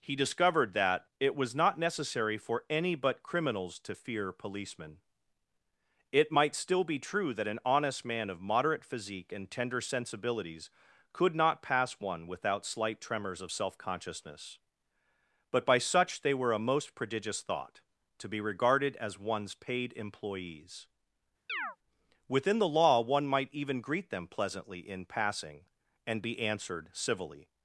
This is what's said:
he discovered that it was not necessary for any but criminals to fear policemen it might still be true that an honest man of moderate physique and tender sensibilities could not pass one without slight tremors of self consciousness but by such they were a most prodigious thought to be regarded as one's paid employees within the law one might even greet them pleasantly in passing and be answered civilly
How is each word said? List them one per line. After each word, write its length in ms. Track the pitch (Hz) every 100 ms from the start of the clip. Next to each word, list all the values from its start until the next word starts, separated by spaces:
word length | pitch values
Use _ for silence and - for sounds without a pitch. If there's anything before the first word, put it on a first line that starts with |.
he 140 | -
discovered 580 | 139 131 - 175 160 113
that 360 | 98 95 92 - _
it 160 | 135
was 200 | 143 127
not 220 | 131 180 156
necessary 600 | 170 - 143 123 107 107
for 280 | - 117 _
any 260 | 151 180
but 280 | 160 131 123
criminals 540 | - 170 151 104 90 -
to 140 | -
fear 400 | 98 - 110 95
policemen 680 | 90 107 101 95 - 78 82 _ _ _ _ _ _ _ _ _ _ _
it 220 | 135 156
might 240 | 156 151 -
still 300 | - 185 170
be 120 | 143
true 360 | - 202 170
that 140 | 107 104
an 120 | 107 127
honest 380 | 139 147 - 120
man 240 | 113 104
of 100 | 92
moderate 460 | 98 113 147 156 -
physique 480 | 123 101 95 -
and 180 | 101 95
tender 300 | - 123 127
sensibilities 920 | - 127 120 110 113 117 85 80 - _ _ _ _
could 220 | - 180
not 300 | 160 160 -
pass 360 | - 127 127 -
one 280 | 98 85 85
without 360 | 90 104 101
slight 360 | - - 110 107
tremors 420 | - 110 98 90
of 100 | 92
self 260 | - 98 -
consciousness 840 | - 90 - 80 78 73 - - _ _ _ _ _ _ _ _ _
but 140 | 127
by 140 | 127 123
such 420 | - 180 180 -
they 140 | 143
were 180 | 135 123
a 60 | 107
most 340 | 113 139 -
prodigious 480 | - 113 113 104 98
thought 400 | - 82 64 - _ _ _ _
to 100 | 98
be 100 | 107
regarded 580 | 104 92 123 135 139 135
as 200 | 110 92
one's 380 | 101 107 101
paid 380 | - - 123 123
employees 960 | - 104 - 104 95 90 78 82 - - _ _ _ _ _ - - - 587 _ _ _ _ -
within 300 | 131 185 220
the 120 | 185
law 300 | 151 165 120
one 280 | 117 143 143
might 260 | 135 135
even 260 | 147 143 127
greet 300 | 117 170 190
them 180 | 95 85
pleasantly 520 | - 98 95 - 90
in 260 | - 95
passing 640 | 87 - 104 101 80 73 _ _ _ _ -
and 160 | 110
be 160 | 113 110
answered 500 | 110 107 - 85 78
civilly 580 | - - 104 82 73 76 _